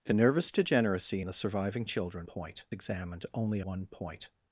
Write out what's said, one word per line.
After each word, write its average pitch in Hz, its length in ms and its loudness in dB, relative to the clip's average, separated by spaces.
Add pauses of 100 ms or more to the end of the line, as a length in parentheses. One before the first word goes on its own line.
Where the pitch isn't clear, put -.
The - 80 2
nervous 123 400 6
degeneracy 113 760 2
the 92 80 -6
surviving 101 500 0
children 87 460 -4
point 82 480 -10
examined 90 520 -6 (120)
only 107 260 0
one 92 260 -6
point. - 420 -12 (220)